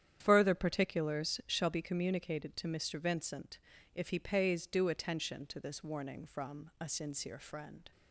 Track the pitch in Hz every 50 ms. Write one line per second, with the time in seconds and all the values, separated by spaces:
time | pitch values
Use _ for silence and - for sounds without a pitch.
0 | _ _ _ _ - - 208 202 202 190 180 - - 175 - - 190 - - 175
1 | 156 151 151 151 160 - - - - - - - 185 170 160 165 165 - 180 175
2 | 175 185 185 175 - - 165 151 - 147 - - - 170 160 156 - - - 151
3 | 160 175 175 160 - - - 139 - - - - _ - - - - - - 175
4 | 175 - 190 175 - - 208 196 190 185 180 165 - - - 185 185 175 156 -
5 | - - 165 160 - - 139 - 143 - - 139 - 143 147 - - 151 156 147
6 | 139 135 135 147 165 147 - 147 139 135 147 147 156 160 _ _ 170 147 - -
7 | 156 147 139 - - - - - - - - 151 151 147 - - - - - -
8 | - _